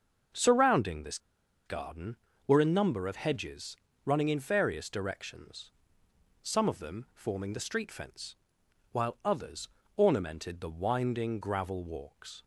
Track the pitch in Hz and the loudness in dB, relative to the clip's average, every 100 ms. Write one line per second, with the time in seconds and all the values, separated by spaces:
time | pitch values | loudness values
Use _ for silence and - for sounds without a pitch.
0 | _ _ _ - 247 240 269 190 92 78 | _ _ _ 2 6 8 6 6 2 -6
1 | 73 - _ _ _ _ _ 76 69 80 | -10 -12 _ _ _ _ _ -6 -6 -10
2 | 92 120 _ _ - 143 151 180 202 107 | -10 -12 _ _ 4 6 6 4 2 0
3 | 92 - 156 131 82 73 - - _ _ | -2 -2 -2 -2 -4 -10 -14 -14 _ _
4 | - 147 147 147 135 208 147 78 - 104 | 0 2 2 0 0 2 2 -2 -6 -4
5 | 98 - - 80 76 - - _ _ _ | -4 -6 -12 -14 -18 -18 -18 _ _ _
6 | _ _ _ _ - 214 208 - 76 98 | _ _ _ _ -2 2 2 0 -8 -10
7 | 131 - - 95 98 104 - 226 214 - | -12 -8 -4 -4 -4 -6 -4 -4 -6 -10
8 | 69 - - - _ _ _ _ _ 123 | -14 -12 -16 -16 _ _ _ _ _ -2
9 | 117 - 208 165 80 - - _ _ - | -2 -2 -2 -2 -4 -12 -14 _ _ 4
10 | 208 120 82 80 - 87 85 82 98 123 | 4 4 0 -6 -8 -6 -8 -4 0 0
11 | 123 120 117 110 98 98 92 92 85 80 | 0 -2 -2 -4 -2 -2 0 -4 -6 -8
12 | 71 _ - - | -10 _ -18 -18